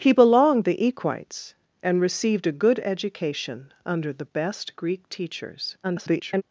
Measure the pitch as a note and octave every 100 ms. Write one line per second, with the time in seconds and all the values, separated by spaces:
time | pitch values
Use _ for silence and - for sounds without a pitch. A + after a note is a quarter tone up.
0 | C4+ B3+ A#3 A#3+ D4+ B3+ F3+ - A#3+ B3+
1 | D#3+ B2+ - - - _ _ _ F3+ F3+
2 | F3+ - A3+ G#3+ F3 C#3+ G#3+ B3 G3 F#3+
3 | G#3 - D#3+ C#3+ - A#2+ C#3 _ - E3+
4 | D3+ C#3 C3+ D3+ E3 - - - E3 F#3
5 | _ - E3+ - - - - - F#3+ F3
6 | - E3 - G3 -